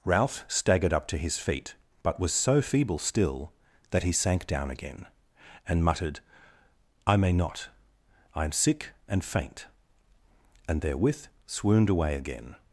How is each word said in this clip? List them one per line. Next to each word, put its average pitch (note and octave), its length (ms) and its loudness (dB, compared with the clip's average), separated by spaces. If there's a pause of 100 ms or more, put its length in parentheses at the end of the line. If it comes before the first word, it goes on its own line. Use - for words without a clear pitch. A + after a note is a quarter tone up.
Ralph G2 440 2
staggered F#2 460 2
up D2+ 160 0
to - 80 -4
his D#2+ 200 -4
feet, - 380 -6 (260)
but - 180 -2
was F2+ 140 0
so C#3+ 280 2
feeble C3 360 0
still, D2 540 -2 (400)
that F2+ 120 0
he F2 80 0
sank F2+ 360 0
down C#2 240 -4
again, C2 340 -12 (640)
and E2+ 160 2
muttered: E2 380 0 (840)
"I G#2 120 6
may F#2+ 160 4
not; F2 340 -2 (640)
I D#2 120 -2
am D#2 80 -4
sick - 380 0 (180)
and F#2+ 160 0
faint;" - 420 -6 (1040)
and D#2+ 120 0
therewith F2 440 0 (220)
swooned G#2+ 420 4
away D#2+ 260 2
again. B1+ 400 -10 (180)